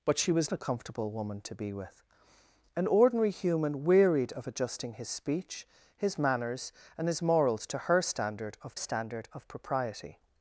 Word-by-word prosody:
But 150 - +3
she 180 - +3
was 165 -3 +2
a - - -1
comfortable 115 -3 -5
woman 105 -2 -6
to - - -10
be 105 -2 -6
with; 95 -2 -11 0.7
an 175 +2 0
ordinary 230 -1 +6
human 155 -6 -1
wearied 180 -8 +6
of 130 - -10
adjusting 125 -1 -4
his - - -10
speech, 155 +6 -4 0.3
his 200 -3 -2
manners, 125 -3 -1 0.2
and 165 +1 -3
his 170 -1 -1
morals 160 -10 +3
to - - -4
her 175 +2 +4
standard 105 -8 -3
of - - -13
standard 110 0 -5
of - - -15
propriety. 125 -6 -5
135 Hz, 165 wpm, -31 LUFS, 115-170 Hz, 0.7 s, ordinary